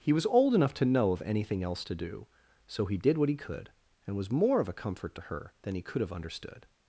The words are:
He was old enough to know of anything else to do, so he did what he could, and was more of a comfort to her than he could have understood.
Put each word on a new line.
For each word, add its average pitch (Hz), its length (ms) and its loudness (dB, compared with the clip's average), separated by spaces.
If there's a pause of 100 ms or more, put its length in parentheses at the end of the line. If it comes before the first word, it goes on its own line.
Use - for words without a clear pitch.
He 147 100 4
was 156 120 4
old 247 300 6
enough 143 200 4
to 135 100 2
know 127 260 4
of 90 100 0
anything 104 400 -2
else 90 240 -4
to 98 100 -6
do, 90 320 -8 (400)
so - 200 -4
he 98 100 -2
did 139 220 2
what 147 100 2
he 147 80 -2
could, - 340 -10 (360)
and 101 100 -4
was 98 160 -4
more 208 300 4
of 95 80 -2
a 87 40 -8
comfort 92 420 -6
to 95 60 -12
her - 300 -10 (120)
than 98 120 -4
he 90 60 -4
could - 180 -6
have 95 120 -2
understood. - 540 -12 (220)